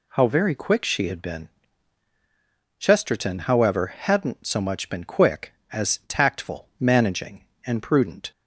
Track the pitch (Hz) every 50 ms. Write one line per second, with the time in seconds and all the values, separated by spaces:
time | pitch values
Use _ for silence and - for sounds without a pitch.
0 | _ _ - - 131 113 117 156 202 196 143 - - - 202 240 - - - -
1 | 98 87 95 85 - 85 82 82 80 - _ _ _ _ _ _ _ _ _ _
2 | _ _ _ _ _ _ _ _ _ _ _ _ _ _ _ _ - - 208 202
3 | - - 123 - - 101 92 92 - - 127 120 117 104 95 95 87 92 - -
4 | - - 196 196 196 131 - _ _ - - 113 98 95 98 - - _ - 87
5 | 82 - - - 185 113 78 - - - _ _ _ _ - 110 104 - - -
6 | _ _ - - 143 135 - - - - 139 143 - _ _ _ 131 123 127 123
7 | 117 101 90 - 113 - 104 101 _ _ _ _ _ - 120 110 - - 156 143
8 | 120 87 73 - - - _ _ _